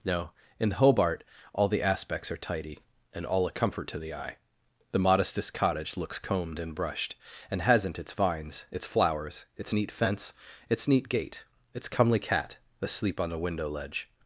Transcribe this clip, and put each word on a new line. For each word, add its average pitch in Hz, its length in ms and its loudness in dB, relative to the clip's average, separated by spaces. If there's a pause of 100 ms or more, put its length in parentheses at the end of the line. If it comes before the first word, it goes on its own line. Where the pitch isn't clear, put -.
No, 87 280 -2 (280)
in 110 120 2
Hobart 101 520 4 (300)
all 101 140 4
the 98 140 2
aspects 92 500 0
are 82 60 -4
tidy, 78 420 -6 (340)
and 87 120 -6
all 92 220 2
a 85 40 -4
comfort - 380 -2
to 85 100 -8
the 78 140 -8
eye; 71 240 -10 (540)
the - 80 2
modestest 95 540 4
cottage 80 440 -2
looks 87 220 -6
combed 85 400 -2
and 82 160 -6
brushed, - 400 -4 (340)
and 95 120 -4
hasn't 98 380 2
its - 140 -10
vines, 80 600 -2
its - 140 -4
flowers, 78 600 0 (120)
its - 180 -2
neat 107 180 0
fence, - 420 -2 (360)
its - 180 2
neat 135 220 4
gate, - 360 -4 (300)
its - 140 -6
comely 117 300 4
cat - 380 -2 (240)
asleep - 380 0
on 85 120 -2
the 82 80 -4
window 82 300 -2
ledge. 73 400 -6 (160)